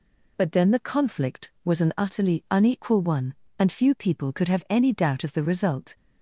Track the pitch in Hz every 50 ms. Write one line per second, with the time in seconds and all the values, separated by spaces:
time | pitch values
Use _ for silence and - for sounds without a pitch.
0 | _ _ _ _ _ _ _ - 190 160 - 180 180 190 233 247 _ - - 285
1 | 285 233 - - 139 127 - - - - _ _ _ 175 170 160 170 160 - -
2 | 202 190 - - 196 185 170 160 _ _ 196 196 208 233 254 _ - - 233 202
3 | 175 175 160 135 127 131 - _ - - _ - 196 185 - - 254 269 269 _
4 | - 190 156 - 147 135 135 - 180 175 185 185 - _ 202 240 247 269 214 -
5 | 175 151 131 131 - 147 _ 160 147 160 180 180 - 180 139 131 - - - _
6 | _ _ _ _